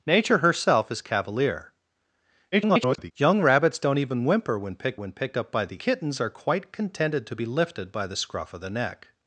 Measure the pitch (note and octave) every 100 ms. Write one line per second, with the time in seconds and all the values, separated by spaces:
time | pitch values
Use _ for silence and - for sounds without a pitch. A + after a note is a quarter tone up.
0 | - F#3 G#3+ G#3 E3 D#3+ - B2 G#2+ A2+
1 | - G#2+ G2 A2 C#3 D#2 - _ _ _
2 | _ _ _ _ _ G3+ G#3+ E3 B2 -
3 | F2 - C#3+ G#3 D#3 C3+ D#3+ - C#3+ C#3
4 | C3+ B2 B2+ G#3+ - G#2+ G2 F2+ C3 B2+
5 | G2+ - C3+ B2 A2 A2+ F#2+ G2 - C4
6 | D3+ C3+ A2+ - - F3 - - G#3 -
7 | D#3 D3 A2 A#2 A#2 C#3 E3+ - F#2+ G#2+
8 | G2 G2 - F#2 D#2+ F2+ F#2+ A2 G#2+ -
9 | - _